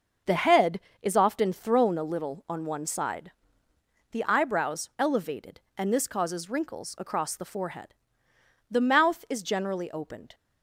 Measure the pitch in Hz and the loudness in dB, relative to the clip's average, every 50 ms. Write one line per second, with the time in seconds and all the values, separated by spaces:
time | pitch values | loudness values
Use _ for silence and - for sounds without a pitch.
0 | _ _ _ _ _ - 180 160 - 320 349 311 190 170 165 190 _ _ _ _ | _ _ _ _ _ 0 0 2 6 6 8 8 8 4 0 -4 _ _ _ _
1 | - 202 180 214 190 214 - - 214 190 170 - - 220 233 254 247 208 175 160 | -6 0 4 4 4 4 4 2 0 0 0 -4 -2 2 4 4 4 4 2 -2
2 | 156 156 170 165 156 143 139 180 _ - 170 165 160 156 156 147 151 156 - - | -2 -4 -4 -4 -4 -6 -8 -10 _ -8 -6 -6 -4 -6 -6 -4 -6 -6 -4 -4
3 | 151 123 90 82 - 180 _ _ _ _ _ _ _ _ _ _ _ _ _ _ | -4 -4 -4 -8 -12 -18 _ _ _ _ _ _ _ _ _ _ _ _ _ _
4 | _ _ - 220 - - 208 262 320 269 214 165 147 135 156 160 - - _ - | _ _ -8 -6 -2 0 2 2 2 2 0 -2 -2 -2 -4 -8 -10 -12 _ -2
5 | 262 302 285 220 165 160 143 113 - - - - _ _ _ - 190 196 220 269 | 0 0 0 0 -2 -4 -8 -8 -10 -18 -20 -20 _ _ _ -4 -2 0 0 0
6 | - - - 202 180 165 180 170 170 180 233 294 320 - - - - - - - | -2 -2 -2 -2 -2 -2 -2 -8 -8 -6 -4 -4 -4 -6 -8 -12 -12 -14 -12 -12
7 | 185 - - 175 156 - - - 175 - - - 185 170 147 127 - _ _ _ | -8 -4 -4 -4 -4 -4 -6 -10 -10 -10 -6 -6 -6 -6 -8 -12 -16 _ _ _
8 | _ _ _ _ _ _ _ _ _ _ _ _ _ _ 208 240 247 254 262 294 | _ _ _ _ _ _ _ _ _ _ _ _ _ _ 0 0 2 4 4 6
9 | 320 339 330 - - _ 277 226 180 - 208 190 190 196 190 180 180 - - 156 | 4 4 2 -2 -6 _ -6 -6 -2 -4 -2 -2 -2 -4 -4 -4 -6 -6 -8 -8
10 | 151 _ - 110 82 - - _ _ _ _ _ | -8 _ -12 -16 -16 -20 -20 _ _ _ _ _